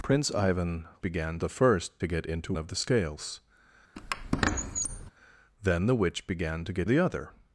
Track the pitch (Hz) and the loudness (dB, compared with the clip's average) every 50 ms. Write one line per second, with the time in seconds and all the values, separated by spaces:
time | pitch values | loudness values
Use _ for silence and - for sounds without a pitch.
0 | - - 139 143 143 - - - 98 95 90 90 87 87 85 82 80 - - _ | 4 4 2 4 2 0 0 2 4 4 4 2 0 0 -2 -4 -6 -10 -12 _
1 | - 92 85 85 80 80 82 82 90 80 - - 131 127 110 85 - - _ _ | -6 -2 -2 -2 -2 -2 -2 -2 -4 -4 2 4 4 6 6 4 0 -6 _ _
2 | - 80 85 80 - - 82 82 82 - 95 80 78 87 92 - - - 131 117 | -4 -2 -2 -2 -2 -2 -4 -4 -2 -2 -4 -4 -4 -4 -6 -6 0 2 2 2
3 | 87 76 76 - - - - - _ _ _ _ _ _ _ - - _ _ - | 2 0 -4 -8 -10 -12 -12 -14 _ _ _ _ _ _ _ -20 -20 _ _ -18
4 | - - - - - - - - - - - - - - - - - - - - | -8 -8 -8 -8 -2 -2 2 2 4 2 2 0 -4 -4 -4 -4 -4 -4 -6 -10
5 | - - _ - - - - - - _ _ _ - 98 87 85 92 117 131 113 | -14 -16 _ -20 -20 -20 -20 -20 -20 _ _ _ 0 2 2 4 4 2 4 4
6 | 95 85 - - - - 95 85 87 78 80 82 82 - 92 90 87 98 127 156 | 2 0 0 -4 -6 -6 -4 -2 -2 -2 -2 -4 -6 -4 -2 -2 2 4 4 4
7 | 185 160 - 71 - - - - - _ | 4 2 0 -4 -8 -8 -16 -20 -20 _